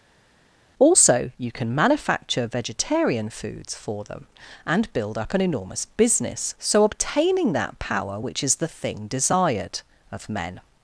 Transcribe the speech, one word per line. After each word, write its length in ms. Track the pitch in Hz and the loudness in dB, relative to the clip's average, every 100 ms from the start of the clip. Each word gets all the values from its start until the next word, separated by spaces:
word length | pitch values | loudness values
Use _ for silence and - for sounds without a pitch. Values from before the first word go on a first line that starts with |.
| _ _ _ _ _ _ _ _ | _ _ _ _ _ _ _ _
Also 520 | 285 370 - 127 131 - | 6 8 6 4 0 -6
you 120 | 120 | -8
can 240 | - 117 | -4 -2
manufacture 720 | 127 208 294 - 165 - - 117 | 2 2 2 0 -4 -2 -2 -2
vegetarian 800 | 123 120 110 - 320 294 120 107 | -4 -6 -6 -2 0 2 0 -4
foods 460 | - 104 113 101 | -8 -10 -10 -12
for 300 | - - 104 | -10 -8 -8
them, 220 | 104 - - - - - - | -8 -14 -16 -20 -20 -14 -2
and 260 | 175 220 | 0 0
build 240 | 131 104 110 | -2 -4 -6
up 180 | 107 | -2
an 60 | 190 | 0
enormous 460 | 185 135 95 - - - | 0 -2 -6 -10 -10 2
business 580 | 233 - 120 - - - | 2 4 -2 -6 -8 -6
so 260 | - 208 | 2 4
obtaining 680 | 214 - - 294 339 381 294 | 4 0 -4 0 2 2 2
that 260 | 135 101 - | 0 -2 -6
Power 420 | - 101 95 101 | -4 -4 -4 -6
which 240 | 117 - | -6 -4
is 140 | 135 - | -2 0
the 100 | 160 | -2
thing 400 | - 123 98 107 | -4 -6 -6 -6
desired 720 | 131 - 185 180 104 90 - _ _ _ | -2 2 2 2 0 -4 -12 _ _ _
of 180 | 98 - | -12 -6
men. 320 | 104 87 90 _ _ | -6 -6 -10 _ _